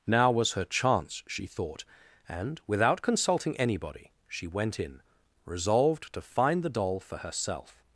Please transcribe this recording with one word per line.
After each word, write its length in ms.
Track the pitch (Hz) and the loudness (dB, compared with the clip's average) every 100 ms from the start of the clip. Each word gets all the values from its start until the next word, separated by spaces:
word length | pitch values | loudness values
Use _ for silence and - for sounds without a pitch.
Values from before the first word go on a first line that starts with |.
| - | 2
Now 240 | 117 123 | 4 4
was 220 | 117 113 | 4 0
her 120 | - | -2
chance, 580 | 90 - 131 107 73 - - | -4 0 2 2 0 -14 -10
she 180 | - | -10
thought, 380 | 98 - 82 - - - - _ - | -8 -6 -8 -8 -18 -20 -20 _ -12
and, 320 | 85 117 160 | -8 -6 -8
without 380 | - 101 113 180 | -2 4 4 4
consulting 520 | - 233 - 180 160 139 | 2 2 2 2 0 0
anybody, 540 | 123 95 78 - - _ _ | 0 0 -4 -12 -20 _ _
she 200 | - 90 | -10 -6
went 320 | 95 110 - | -2 -2 -2
in, 220 | 78 67 _ _ _ _ | -8 -8 _ _ _ _
resolved 680 | - 87 92 113 147 156 - | -10 -4 2 4 4 0 -8
to 80 | - | -12
find 420 | - - 135 175 | -4 2 2 2
the 60 | 165 | -2
doll 300 | 113 95 95 | -2 -2 -4
for 180 | - - | -8 -12
herself. 680 | 85 - - 80 - _ _ | -8 -6 -4 -6 -10 _ _